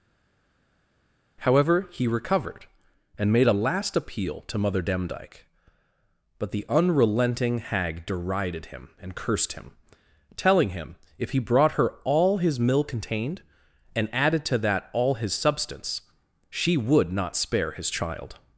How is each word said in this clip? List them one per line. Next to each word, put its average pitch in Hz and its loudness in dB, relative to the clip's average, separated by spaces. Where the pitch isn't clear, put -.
However 147 4
he 123 -2
recovered, 117 -2
and 104 2
made 120 6
a 113 6
last 131 -2
appeal 90 -4
to - -8
Mother 98 0
Demdike; 92 -6
but 107 -6
the 151 -4
unrelenting 123 2
hag 87 -4
derided 90 -4
him 65 -16
and 92 -12
cursed - -2
him, - -14
telling 180 2
him 80 -10
if 117 -4
he 135 2
brought 131 4
her 131 2
all 175 2
his 160 0
mill 127 2
contained, 120 -4
and 101 -2
added 151 0
to 127 0
that 104 0
all 123 0
his 110 -4
substance, - -4
she - 0
would 113 2
not 95 -4
spare 87 -2
his - -6
child. - -6